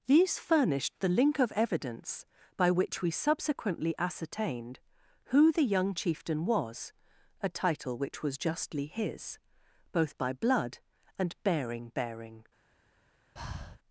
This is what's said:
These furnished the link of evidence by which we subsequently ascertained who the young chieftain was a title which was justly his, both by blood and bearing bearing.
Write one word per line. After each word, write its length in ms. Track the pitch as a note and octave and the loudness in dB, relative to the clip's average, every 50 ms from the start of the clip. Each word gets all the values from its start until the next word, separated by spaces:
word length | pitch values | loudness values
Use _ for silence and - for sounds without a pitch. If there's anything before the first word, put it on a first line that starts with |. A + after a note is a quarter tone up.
| _ | _
These 320 | - C4+ D#4+ F#4 F4+ - - | 6 6 6 6 6 0 -8
furnished 600 | - - E4 D4+ C4+ F3+ C#3 C#3 - - _ _ | 0 2 4 4 4 4 2 0 -2 -6 _ _
the 100 | - F#3 | 0 2
link 300 | F3 G#3+ C#4 D4 D4 - | 4 4 4 4 4 4
of 120 | C4 A3+ | 0 0
evidence 720 | - G#3 A3+ - - D3 F3 B2 A2+ - - - - - - _ _ _ - _ _ | 2 -2 0 0 0 -2 -2 -4 -8 -8 -10 -12 -12 -12 -14 _ _ _ -20 _ _
by 140 | - F#3 F3 | 2 2 4
which 300 | F3+ E3+ - - - - | 4 2 0 0 -2 -2
we 100 | - E3+ | -2 -2
subsequently 840 | - - - D4+ D#4 - - - D4 - - G#3+ F3 - D#3 E3+ D#3+ - | -2 0 0 0 0 0 0 -4 -4 -2 -2 -4 -4 -2 -2 -4 -2 -2
ascertained 800 | F3 F3+ - - E3 - - - A3 F3+ B2+ A#2+ A#2 A#2+ C3 - _ _ _ _ _ _ _ _ _ | -4 -6 -4 -8 -10 -10 -6 -4 -4 -4 -4 -6 -8 -10 -14 -14 _ _ _ _ _ _ _ _ _
who 260 | - - C#4 D4+ D#4+ | 2 4 6 6 6
the 120 | D4+ E4+ D4 | 6 4 2
young 300 | G#3+ G3+ F#3+ F#3 G3+ F#3 | 2 2 2 2 0 -2
chieftain 520 | - - F3 D#3 - - - D#3 D3+ E3 | -2 -2 -2 -2 -2 -2 -2 -2 -2 0
was 460 | G#3 A#3 F#3 B2+ A2+ A#2 - - - _ _ _ _ _ _ _ _ _ _ | 0 0 0 -2 -4 -8 -12 -14 -16 _ _ _ _ _ _ _ _ _ _
a 100 | - F#3 | -6 -6
title 480 | _ - - F3+ D#3 - - C3 B2 | _ 0 0 0 0 0 -4 -6 -2
which 240 | A#2+ C#3 - - - | -2 -4 -6 -4 -4
was 160 | - D3 C3+ | -4 -4 -4
justly 520 | - - E3+ E3 - - - - C#3+ C#3+ | 0 -2 -2 -2 -2 -8 -6 -4 -6 -6
his, 520 | D3 - A3 A3 D3+ - - - - - - _ _ _ _ _ _ _ _ _ _ | -4 -4 -4 -4 -4 -4 -8 -12 -16 -16 -18 _ _ _ _ _ _ _ _ _ _
both 260 | - E3+ D#3+ C#3+ - | 0 0 0 0 -2
by 160 | _ C3+ B2+ C3 | _ -4 -4 -2
blood 460 | - - A#3+ C4 G#3 B2+ B2 - - _ _ _ _ _ _ _ | 0 2 2 2 2 0 -2 -6 -12 _ _ _ _ _ _ _
and 180 | - F#3+ E3+ - _ _ | -4 -4 -4 -4 _ _
bearing 460 | G3 E3+ D3+ C3 A#2 A#2+ A#2 A#2+ A#2 | 0 0 2 0 -2 -4 -6 -8 -6
bearing. 560 | _ C#3+ B2 A#2 A2+ A2+ A2+ A2+ A2+ A2+ A#2 _ _ _ _ _ _ _ _ _ _ _ _ _ _ _ _ _ _ - - - - - - - - - _ _ | _ -4 -4 -4 -6 -10 -10 -12 -14 -18 -20 _ _ _ _ _ _ _ _ _ _ _ _ _ _ _ _ _ _ -12 -10 -10 -8 -10 -10 -12 -16 -20 _ _